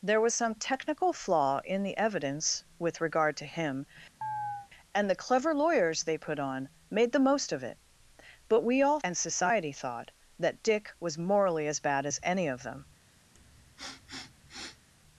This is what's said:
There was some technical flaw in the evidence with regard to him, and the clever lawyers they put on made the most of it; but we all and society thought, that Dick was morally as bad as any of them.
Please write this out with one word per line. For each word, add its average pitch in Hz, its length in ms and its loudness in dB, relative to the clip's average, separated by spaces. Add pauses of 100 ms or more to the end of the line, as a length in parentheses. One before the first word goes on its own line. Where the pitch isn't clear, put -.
There 214 180 4
was 226 120 4
some 226 220 -2
technical 302 580 -2
flaw 139 500 2
in 196 200 -2
the 190 120 -4
evidence 156 680 -2 (160)
with 170 220 -2
regard 156 360 2
to 160 80 -10
him, 143 400 -4 (1080)
and 202 160 0
the 180 120 0
clever 262 300 2
lawyers 277 520 2
they 160 120 0
put 151 220 -6
on 135 320 -6 (180)
made 233 240 2
the 285 60 4
most 269 340 2
of 131 100 -4
it; 113 140 -10 (720)
but 214 160 6
we 254 160 4
all 294 220 4
and 180 120 -2
society 180 560 0
thought, 120 380 -8 (300)
that - 240 -2
Dick 214 360 2
was 165 200 -4
morally 175 480 2
as 151 100 -2
bad 139 300 0
as 139 160 -4
any 180 260 0
of 127 140 -6
them. 131 240 -12 (2250)